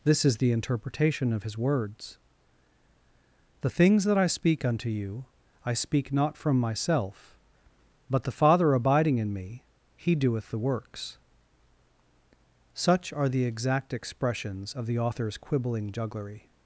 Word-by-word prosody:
This 155 -1 +4
is 135 -6 +4
the 125 +1 +3
interpretation 125 +4 0
of 110 -2 -3
His 110 0 -8
words: 115 -5 -3 1.4
The - - 0
things 195 +4 +6
that 205 -1 +4
I 190 - +5
speak 160 -4 +1
unto 120 -1 -1
you, 105 +3 -6 0.4
I 120 - -2
speak 135 +3 -1
not 145 +2 +1
from 145 -4 +1
Myself; 115 - -2 0.7
but 135 -3 0
the - - -3
Father 155 +2 +6
abiding 135 +1 +4
in 105 -2 -2
Me, 100 +5 -9 0.3
He 175 0 0
doeth 125 -7 0
the 115 - -5
works" 110 - -5 1.5
Such 180 -2 +2
are 145 -2 0
the 130 -1 +1
exact 130 +3 -2
expressions 110 -4 -5
of 125 -5 -7
the 120 0 -1
author's 115 -2 -3
quibbling 120 -7 -3
jugglery. 105 -1 -8
125 Hz, 140 wpm, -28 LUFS, 110-145 Hz, 1.5 s, things